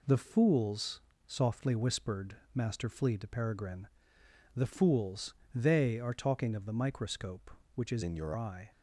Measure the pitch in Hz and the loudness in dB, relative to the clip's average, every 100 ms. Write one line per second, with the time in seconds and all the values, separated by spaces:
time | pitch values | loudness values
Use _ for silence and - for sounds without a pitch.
0 | - 131 - 214 226 139 104 104 - - | 4 2 4 4 6 6 2 -2 -6 -10
1 | _ _ _ - 123 - 139 113 123 - | _ _ _ 0 0 2 -2 2 0 -2
2 | - 98 98 - _ 127 113 - 117 - | -4 -6 -6 -12 _ -2 -2 -2 -6 0
3 | 135 107 104 117 113 104 101 90 101 _ | 0 0 -6 -4 -4 -4 -6 -8 -12 _
4 | _ _ - - _ 123 127 - 185 131 | _ _ -20 -20 _ -4 -4 4 4 4
5 | 98 98 - - - 123 131 160 131 113 | 0 -8 -12 -14 -10 0 4 4 4 0
6 | 120 123 139 131 120 110 98 113 135 - | -4 -2 0 0 0 -2 -4 -2 -2 -2
7 | 110 - 98 90 - - _ - 120 117 | -8 -6 -8 -10 -16 -20 _ -6 -2 -2
8 | 87 82 78 113 113 90 104 _ | -2 -4 -2 -4 -4 -10 -16 _